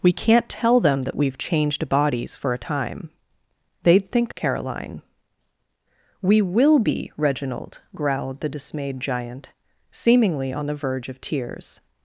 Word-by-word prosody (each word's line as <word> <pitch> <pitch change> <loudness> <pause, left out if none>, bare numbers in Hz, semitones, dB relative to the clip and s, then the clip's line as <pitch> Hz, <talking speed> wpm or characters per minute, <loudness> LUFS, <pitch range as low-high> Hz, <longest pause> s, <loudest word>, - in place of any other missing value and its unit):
We 180 0 +6
can't 230 +5 +4
tell 240 +1 +4
them 140 - +2
that 130 - -5
we've 135 -2 0
changed 150 -1 -1
bodies 140 -3 0
for 130 -3 -2
a - - -3
time. - - -5 0.7
They'd 190 +3 +5
think 235 +1 0
Caroline." - - -4 1.2
"We 205 +3 +5
will 250 +11 +5
be, 225 - -1
Reginald," 140 -4 -3
growled 135 -2 -3
the 150 - -2
dismayed 140 -1 -5
giant, 125 0 -5 0.4
seemingly 185 - +3
on 145 +2 -4
the 150 - -2
verge 130 -3 -4
of 130 0 -10
tears. 130 -5 -5
145 Hz, 140 wpm, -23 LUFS, 135-190 Hz, 1.2 s, We